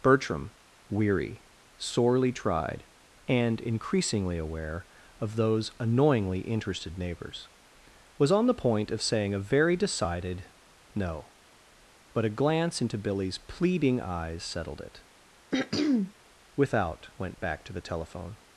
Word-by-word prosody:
Bertram, 130 0 +4 0.3
weary, 100 -2 0 0.3
sorely 125 +1 +3
tried, - - -2 0.4
and 120 -3 +3
increasingly 110 - 0
aware 80 +1 -6 0.3
of 110 -1 -4
those 110 -1 +2
annoyingly 115 -6 +4
interested 95 -5 -4
neighbors, 90 -2 -8 0.7
was 145 +2 +5
on 215 +5 +6
the 250 - +7
point 110 - +1
of 110 - -3
saying 105 -4 +2
a - - -1
very 145 - +4
decided 90 - -2 0.5
no; 90 -7 -4 0.8
but 115 -1 +1
a 110 - +1
glance 160 +9 +2
into 120 -1 -1
Billy's 100 -2 -2
pleading 170 -9 +1
eyes 85 -3 -6
settled - - -6
it. - - -17 1.5
Without 120 - +1
went - - -8
back - - -4
to - - -12
the - - -7
telephone. - - -8
110 Hz, 120 wpm, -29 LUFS, 95-130 Hz, 1.5 s, the